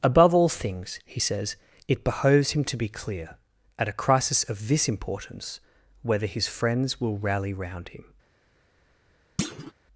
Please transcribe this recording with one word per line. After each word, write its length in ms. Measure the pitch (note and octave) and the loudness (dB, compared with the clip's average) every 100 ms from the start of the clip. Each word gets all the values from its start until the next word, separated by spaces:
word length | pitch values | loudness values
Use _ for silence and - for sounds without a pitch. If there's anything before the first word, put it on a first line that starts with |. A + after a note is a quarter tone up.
Above 300 | C3+ C#3 E3+ | 6 8 8
all 160 | F3 E3+ | 8 4
things, 500 | - G#2+ F#2 F#2 - | 0 -6 -6 -10 -14
he 140 | - - | -10 -6
says, 400 | - G#2 G#2 - _ _ - | -2 -2 -4 -10 _ _ -4
it 160 | C3 | -2
behoves 480 | - - C#3 C#3+ C#3 | 0 2 4 6 4
him 100 | D3+ | 0
to 140 | C3+ A#2+ | -2 -2
be 100 | A2 | -6
clear, 500 | - - F#2 D#2+ - _ _ _ - | -6 -8 -8 -10 -16 _ _ _ -4
at 120 | G#2 | -4
a 40 | |
crisis 520 | - - C3 - - | -2 4 4 4 -2
of 240 | - G2+ A2 | -2 -6 0
this 180 | D#3 - | 0 0
importance, 720 | G#2 - G2 - - - - _ _ _ _ | -2 -6 -8 -8 -14 -14 -16 _ _ _ _
'whether 240 | A#2 G#2+ G#2 | -2 0 0
his 200 | A2+ - | -4 -6
friends 540 | - A#2 A#2+ C3+ - | -2 0 2 0 -2
will 180 | A#2 G#2 | -2 -2
rally 340 | G2+ G2+ G2 | 0 0 -2
round 360 | F#2+ F2+ F#2 E2+ | -6 -8 -10 -12
him. 240 | - - _ _ _ _ _ _ _ _ _ _ _ _ - - - D4 _ _ | -16 -20 _ _ _ _ _ _ _ _ _ _ _ _ -10 -8 -12 -18 _ _